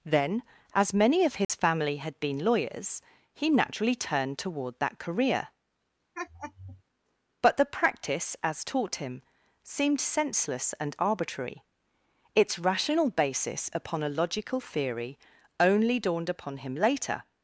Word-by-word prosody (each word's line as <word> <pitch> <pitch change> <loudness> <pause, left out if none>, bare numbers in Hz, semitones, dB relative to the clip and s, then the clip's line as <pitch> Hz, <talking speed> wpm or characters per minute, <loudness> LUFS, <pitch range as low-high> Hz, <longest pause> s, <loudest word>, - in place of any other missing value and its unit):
Then, 160 - +1 0.3
as 200 0 +3
many 245 - +6
of 300 - 0
his 195 0 0
family 160 -4 +1
had 155 +1 -9
been 145 -1 -3
lawyers, 235 +1 0 0.3
he 305 +1 -1
naturally 245 -4 +3
turned 140 - -2
toward 135 -10 -6
that 140 - -2
career. 245 +10 0 1.9
But - - +7
the 280 - +5
practice 345 - -1
as - - -2
taught 255 -8 -2
him 130 -3 -9 0.4
seemed 285 -1 0
senseless 280 - 0
and 145 -1 -4
arbitrary. 215 +2 -2 0.7
Its 430 - +4
rational 250 - +2
basis 145 - -1
upon 165 -1 -4
a 150 - -1
logical 175 - -2
theory 130 - -4 0.4
only 215 +7 +5
dawned 175 -5 -2
upon 140 -6 -6
him 130 0 -7
later. 225 - +1
180 Hz, 125 wpm, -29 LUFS, -, 1.9 s, But